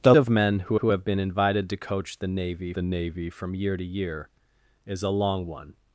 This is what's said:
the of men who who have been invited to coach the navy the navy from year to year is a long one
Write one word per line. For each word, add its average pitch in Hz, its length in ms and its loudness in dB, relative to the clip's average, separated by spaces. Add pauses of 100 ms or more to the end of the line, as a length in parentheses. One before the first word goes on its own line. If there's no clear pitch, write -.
the 127 120 10
of 127 160 6
men 104 300 4
who 107 180 0
who 110 180 2
have 95 160 2
been 98 120 0
invited 98 520 0
to 104 80 -4
coach - 400 -6
the 95 100 -6
navy 90 460 -4
the 92 100 -4
navy 85 480 -4
from 92 240 -8
year 95 240 -2
to 90 60 -6
year 87 440 -6 (580)
is 95 160 -8
a 101 60 -2
long 98 380 0
one 76 300 -14 (180)